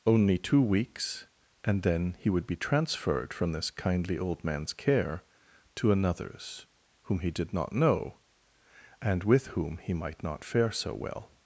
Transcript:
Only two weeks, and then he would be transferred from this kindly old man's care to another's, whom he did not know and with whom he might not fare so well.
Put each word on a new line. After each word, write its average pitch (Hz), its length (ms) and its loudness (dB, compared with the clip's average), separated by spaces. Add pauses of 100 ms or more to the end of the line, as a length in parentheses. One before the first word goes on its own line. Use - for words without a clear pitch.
Only 107 320 6
two 143 240 4
weeks, - 640 0 (360)
and 98 200 0
then 87 360 2
he - 100 0
would 90 180 0
be 87 80 -2
transferred 92 800 -2
from 87 180 -2
this 80 200 -6
kindly 90 460 -2
old 87 260 -4
man's 76 300 -4
care 87 500 0 (520)
to 107 160 2
another's, - 760 -2 (380)
whom 95 160 -2
he 85 120 -2
did - 220 -4
not 82 200 -2
know 135 420 0 (840)
and 95 220 0
with 117 240 4
whom 80 300 -4
he - 160 -6
might 80 280 -6
not 78 240 -6
fare 117 260 0
so - 220 -8
well. 57 380 -10 (140)